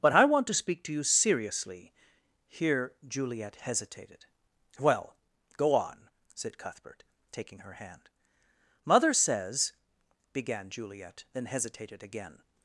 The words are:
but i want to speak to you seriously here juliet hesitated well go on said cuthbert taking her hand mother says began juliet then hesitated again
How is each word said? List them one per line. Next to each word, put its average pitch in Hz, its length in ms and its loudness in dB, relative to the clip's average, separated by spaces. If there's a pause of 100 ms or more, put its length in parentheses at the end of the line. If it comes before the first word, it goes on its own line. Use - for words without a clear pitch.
but 147 120 8
i 202 140 10
want 285 220 4
to 214 60 -2
speak - 320 -2
to 156 80 -6
you 147 100 -4
seriously 104 880 0 (540)
here 139 480 0 (100)
juliet 120 500 -6
hesitated - 680 -8 (540)
well 127 360 2 (400)
go 143 180 4
on - 340 -2 (260)
said - 220 -10
cuthbert - 480 -14 (280)
taking 107 280 -12
her 98 140 -16
hand 90 340 -16 (760)
mother 247 260 6
says 113 640 0 (600)
began 113 360 -6
juliet 98 600 -12
then 127 140 -6
hesitated 113 580 -8
again 101 380 -12 (220)